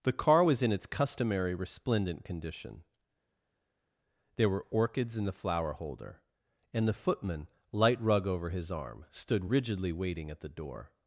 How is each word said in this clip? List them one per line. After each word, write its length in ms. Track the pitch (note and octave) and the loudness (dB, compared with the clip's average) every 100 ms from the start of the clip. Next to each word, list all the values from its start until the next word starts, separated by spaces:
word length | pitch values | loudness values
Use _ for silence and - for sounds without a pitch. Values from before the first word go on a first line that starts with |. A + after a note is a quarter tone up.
The 100 | C3+ | 0
car 300 | - - D#3+ | 0 4 6
was 200 | F3+ B2 | 6 4
in 80 | A#2+ | 2
its 140 | G2+ - | 0 -2
customary 680 | - C#3 - A#2 G2 F#2 | -2 -2 0 0 2 0
resplendent 720 | F2+ F#2 - - A2 F#2 E2 | -2 -6 -6 0 2 0 -4
condition. 600 | - F2 D#2+ - - G#1+ - _ _ _ _ _ _ _ _ _ _ _ _ _ _ - | -6 -6 -6 -8 -14 -14 -18 _ _ _ _ _ _ _ _ _ _ _ _ _ _ 2
There 140 | G#2+ | 2
were 160 | F#2+ - | 2 0
orchids 460 | A2 A2+ - A#2+ A2+ | 0 2 0 -4 -2
in 80 | |
the 80 | G2+ | -4
flower 400 | - G2 E2+ D#2+ | -2 -2 0 -2
holder, 500 | - D#2 B1 G#1+ - _ _ _ _ _ | -4 -8 -8 -12 -16 _ _ _ _ _
and 120 | A#2 A2 | 0 0
the 60 | |
footman, 540 | - - - G2 D#2+ D2+ _ _ | 2 -2 -2 -2 -6 -8 _ _
light 260 | G#2 A2 B2 | 2 4 4
rug 240 | A2 G#2 F#2+ | 2 2 2
over 240 | F2+ E2+ | -2 -2
his 200 | F2+ E2+ | -4 -4
arm, 360 | E2 B1+ A1 - | -6 -6 -12 -16
stood 400 | - - G#2+ F#2 | -18 -2 0 2
rigidly 440 | C3+ A#2 G2 F#2 | 0 0 -2 -2
waiting 360 | E2 F#2 E2 D#2 | -2 -4 -4 -8
at 120 | D2+ | -10
the 80 | D2 | -10
door. 440 | D2 D2 A#1 A1+ _ | -10 -10 -10 -14 _